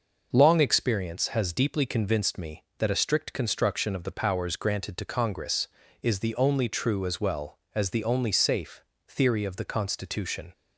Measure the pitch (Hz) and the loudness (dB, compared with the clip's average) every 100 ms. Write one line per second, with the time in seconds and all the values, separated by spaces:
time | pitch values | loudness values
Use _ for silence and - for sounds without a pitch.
0 | _ _ _ 123 147 170 139 - - 107 | _ _ _ 6 8 6 4 2 2 0
1 | 90 85 - 117 92 101 139 156 135 113 | -2 -4 -2 0 0 0 0 0 0 0
2 | 101 110 98 - 80 78 _ _ 107 98 | 2 2 0 -4 -8 -10 _ _ 0 0
3 | - 151 - - 117 - 110 - 110 95 | 0 -2 -2 -4 -4 0 0 0 -2 -2
4 | 90 - 107 92 90 - 107 104 - 90 | -6 -2 -2 0 -2 -2 -2 -2 -6 -8
5 | 101 - 117 82 73 - - _ - _ | -6 -2 -2 -4 -6 -6 -6 _ -20 _
6 | 120 98 113 113 135 139 120 - 117 101 | -2 0 -2 2 2 2 0 0 0 0
7 | 92 - 101 76 73 _ _ 110 101 113 | -2 0 -2 -2 -6 _ _ -2 0 0
8 | 110 127 120 - - 113 82 - _ _ | 0 0 0 0 0 0 -4 -14 _ _
9 | _ - 131 110 101 92 107 113 98 - | _ 2 2 4 -2 -4 -4 -2 -2 -6
10 | 98 - 92 - 82 _ _ | -6 -4 -4 -6 -10 _ _